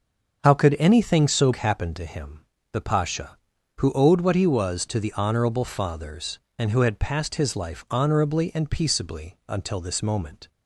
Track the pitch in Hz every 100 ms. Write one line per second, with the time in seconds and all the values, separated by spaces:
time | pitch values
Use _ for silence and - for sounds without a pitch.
0 | _ _ _ _ 143 143 147 143 156 233
1 | 196 170 147 - 135 117 107 101 87 80
2 | 82 - 71 76 _ _ _ 110 - 104
3 | 87 - - - _ _ _ - 135 135
4 | 143 180 180 180 185 127 92 90 - 117
5 | 104 - 104 117 120 117 123 - 95 82
6 | 69 - - - _ - 113 120 120 104
7 | - 143 151 - 139 104 82 80 - 123
8 | 147 151 151 156 165 160 151 - 165 -
9 | 87 80 82 _ - 101 - 98 87 -
10 | 107 107 80 - - _